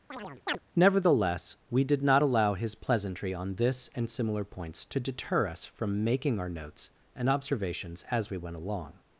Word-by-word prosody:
Nevertheless, 165 - +4
we 130 +3 +4
did 140 0 +2
not 140 0 +6
allow 110 -8 +4
his 110 +2 -3
pleasantry 100 -5 -1
on 95 +1 -5
this 125 +1 +1
and 115 -1 -1
similar 110 -5 -1
points 85 -5 -8
to 135 - -3
deter 125 -4 0
us 85 +1 -6
from 105 -1 -3
making 130 -1 +1
our 90 0 -4
notes 80 -3 -8 0.3
and 125 +1 -1
observations 100 -11 -1
as 115 -4 0
we 95 - -4
went 85 -1 -8
along. 85 -2 -7
110 Hz, 165 wpm, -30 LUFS, 90-130 Hz, 0.3 s, not